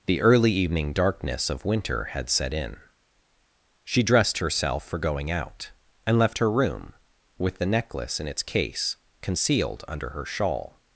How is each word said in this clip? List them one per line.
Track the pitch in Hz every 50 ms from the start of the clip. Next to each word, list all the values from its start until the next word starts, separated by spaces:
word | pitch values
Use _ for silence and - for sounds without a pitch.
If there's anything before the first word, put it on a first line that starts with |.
| _
The | - 92 71
early | - 113 123 120 113 117
evening | 98 95 90 82 80 82 76 73 71
darkness | 92 90 95 90 - - 69 62 - - -
of | 73 65 -
winter | - 107 110 - - 64 57 53
had | - - 69 62
set | - - - 69 65 73
in. | 78 69 57 - - - _ _ _ _ _ _ _ _ _ _ _ _ _ _ _ _ _ _ _ _
She | - - 123
dressed | 117 101 120 117 104 - - -
herself | 90 78 - - - 71 64 73 -
for | - -
going | 82 80 80 73 71 71 76
out, | 85 85 67 - - - - - - _ _ _ _ _ _
and | 113 117
left | 117 113 110 - -
her | 120 110
room, | 107 123 135 92 62 50 50 - - - _ _ _ _ _ _ _
with | _ 90 92 - -
the | 92
necklace | 92 107 113 - _ - 69 60 - - -
in | 80
its | 76 69 -
case, | - - - 110 76 57 - - - - - _ _ _ _ _
concealed | - - 92 - - - 147 113 78 55 53 - -
under | - 78 73 - 62
her | - 73 69
shawl. | - - - 104 90 71 55 - - - _ _ _ _